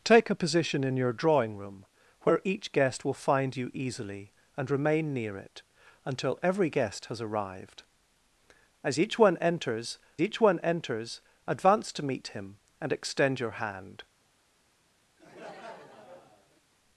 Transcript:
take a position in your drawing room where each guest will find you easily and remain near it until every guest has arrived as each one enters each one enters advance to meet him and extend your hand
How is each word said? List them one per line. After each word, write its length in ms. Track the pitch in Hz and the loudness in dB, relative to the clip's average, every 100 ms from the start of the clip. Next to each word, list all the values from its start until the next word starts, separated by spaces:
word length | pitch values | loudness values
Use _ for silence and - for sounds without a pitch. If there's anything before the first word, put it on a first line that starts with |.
take 260 | - 226 - | 8 8 8
a 60 | |
position 480 | 202 170 170 156 151 | -2 2 2 2 0
in 140 | 135 131 | 0 2
your 160 | 127 | 0
drawing 420 | 113 160 147 113 | 2 4 4 2
room 300 | 104 101 98 - _ _ _ | -6 -12 -16 -20 _ _ _
where 180 | - 165 | 2 2
each 280 | 196 208 - | 0 -4 -2
guest 340 | 151 135 - | 2 2 0
will 80 | 143 | -6
find 420 | 127 - 135 135 | -4 0 2 0
you 140 | 127 123 | -4 -8
easily 560 | - 131 113 104 101 101 _ _ - | -6 -6 -6 -10 -12 -16 _ _ -10
and 120 | 131 | -4
remain 440 | 139 151 156 156 | 0 2 0 0
near 240 | 131 107 98 | -4 -4 -8
it 240 | - - _ _ - _ | -12 -20 _ _ -20 _
until 340 | 147 135 139 - | -8 -4 -4 0
every 280 | 175 196 165 | -2 0 0
guest 360 | 147 110 - | 0 -2 -4
has 160 | - 113 | -10 -8
arrived 640 | 110 107 98 95 101 - _ _ _ _ _ _ _ - _ _ | -4 -4 -4 -10 -16 -20 _ _ _ _ _ _ _ -20 _ _
as 160 | 151 135 | -4 0
each 200 | 214 - | 0 6
one 180 | 208 170 | 6 6
enters 600 | 170 170 - 110 117 - _ - | 0 0 -4 -4 -6 -14 _ -4
each 200 | 196 - | -2 4
one 180 | 220 175 | 4 4
enters 600 | 165 165 - 113 117 - _ _ - | 0 -2 -4 -6 -6 -14 _ _ -6
advance 460 | 135 190 220 - | 4 4 4 0
to 100 | - | -6
meet 260 | 143 131 - | -4 -4 -6
him 280 | - 98 101 _ _ | -12 -14 -18 _ _
and 100 | 147 | -4
extend 480 | - - - 139 127 | -4 -4 0 0 0
your 120 | 117 | -6
hand 520 | 95 113 95 98 101 - _ _ _ _ _ _ _ _ _ _ _ 320 - - - 226 - - - 262 - - _ _ _ _ _ _ | -6 -8 -8 -16 -20 -20 _ _ _ _ _ _ _ _ _ _ _ -20 -18 -18 -16 -18 -18 -20 -20 -20 -20 -20 _ _ _ _ _ _